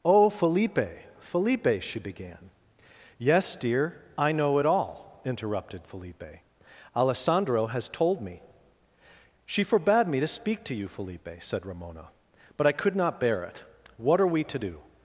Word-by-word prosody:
"Oh, 205 +5 +8
Felipe, 195 +2 +1 0.4
Felipe!" 225 +8 +1
she 115 - -6
began. 95 -2 -13 0.7
"Yes, 160 +10 +3
dear, 130 +7 -1
I 150 0 +3
know 145 -2 +2
it 145 - +2
all," 190 +5 -1
interrupted 105 -6 -6
Felipe; 90 -2 -15 0.7
"Alessandro 130 - +2
has 120 0 -5
told 170 +3 0
me." 90 -3 -12 1.0
"She 205 - 0
forbade 215 +1 +4
me 135 -5 0
to 155 - +1
speak 215 +6 -4
to 130 - -5
you, 100 -3 -6
Felipe," 90 -3 -11
said 95 - -5
Ramona, 85 -3 -14 0.5
"but 150 - +2
I 145 - +7
could 200 +6 0
not 175 -4 0
bear 115 -7 +1
it. - - -14 0.3
What 165 +11 +3
are 190 - +6
we 160 -3 +1
to 140 - -6
do? 90 - -7
140 Hz, 150 wpm, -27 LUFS, -, 1.0 s, Oh